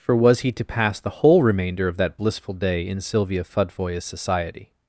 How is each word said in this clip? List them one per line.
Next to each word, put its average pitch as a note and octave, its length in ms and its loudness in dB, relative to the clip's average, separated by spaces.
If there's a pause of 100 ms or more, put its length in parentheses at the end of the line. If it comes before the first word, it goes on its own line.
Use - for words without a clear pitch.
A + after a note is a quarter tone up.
For B2+ 140 2
was A#2+ 240 6
he C3 140 -4
to A2+ 120 -6
pass G#2+ 340 -2
the - 220 -8
whole D#3+ 220 6
remainder F#2 440 0
of F2 100 -4
that F#2 200 -2
blissful G#2 380 -4
day F2+ 340 -2
in F#2+ 140 -6
Sylvia F#2+ 420 -2
Futvoye's F#2 600 -4
society? F2 680 -6 (160)